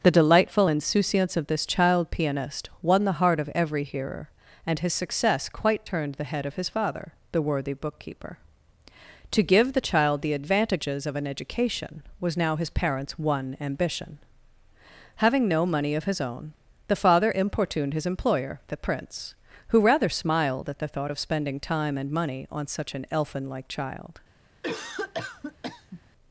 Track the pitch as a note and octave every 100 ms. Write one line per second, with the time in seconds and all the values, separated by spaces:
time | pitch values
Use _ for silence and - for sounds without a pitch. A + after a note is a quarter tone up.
0 | F#3 E3 D#3 E3+ - - F#3+ D3+ - G#3
1 | G3 G3 F#3 E3+ D3 D#3 - - F3 F3+
2 | E3+ - D#3 C#3 C#3 - - - E3+ F#3+
3 | G#3 D3+ F3+ D#3+ D3+ E3+ D#3+ D3 C#3 C#3
4 | C3+ - D#3 _ - - - D#3 F3 -
5 | F3+ - A3+ C#3 - - G#3+ A3 - E3+
6 | D3 C3+ C3+ D3 C#3 D#3 F3+ A3 G3 C#3
7 | D#3+ _ _ E3 D3 C#3+ C#3 C#3 D3 -
8 | - - - D#3+ - _ _ _ - -
9 | - - - - E3+ F#3 B3+ - - E3
10 | D3+ D3 D3+ C#3+ D3 G3 A3 E3 - C#3
11 | D3 C#3 C#3+ C#3 C3+ - A#3+ - - D#3
12 | - - F3+ D#3+ E3 D#3 E3 - E3+ C3+
13 | C#3 - D3+ C#3+ C3 C3+ C#3+ C#3 F3 -
14 | - D3+ - - - _ - _ - -
15 | - - A3 C4+ A3 D#3+ F3+ D3+ D3 D3
16 | G3 F#3+ B2+ A#2+ D#3 - _ _ - G3+
17 | F#3 F3 G#3+ F#3+ G3+ - F#3+ D#3+ C#3 D#3
18 | F3+ F#3 B3+ D#3 C3 D#3 - - - C#3+
19 | - - - - _ - - A3+ G#3+ D4+
20 | G3 - D#3+ D#3+ D3 C3 D3 C#3 D3+ C#3
21 | C#3+ D3 - D#3 C#3+ C#3 - D#3+ D3+ C#3
22 | C#3 D#3 E3 C3 C#3+ D3+ D3 - D3 C3+
23 | - D#3 D3 C#3 C3+ C3+ - - C3+ -
24 | - - _ _ _ _ - A4+ - -
25 | - - - - D4 - - A#5 _ F3+
26 | _ _ _